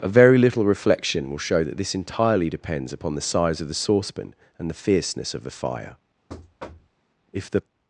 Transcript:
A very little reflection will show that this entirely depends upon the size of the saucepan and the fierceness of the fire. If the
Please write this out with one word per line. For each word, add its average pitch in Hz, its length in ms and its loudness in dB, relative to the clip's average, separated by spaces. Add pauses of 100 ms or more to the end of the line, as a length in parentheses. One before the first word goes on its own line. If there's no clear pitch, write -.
A - 60 -6
very 123 320 8
little 120 260 4
reflection 92 640 0
will 71 80 -8
show 82 260 -2
that 65 140 -6
this 95 160 -6
entirely 95 560 0
depends 71 420 -6
upon 76 220 -6
the 73 140 -6
size 82 340 0
of 78 60 -8
the 76 80 -8
saucepan - 580 -2 (240)
and 87 100 -6
the 80 120 -8
fierceness 82 560 -2
of 58 80 -10
the 64 80 -12
fire. 60 460 -8 (1400)
If - 160 -8
the - 120 0 (280)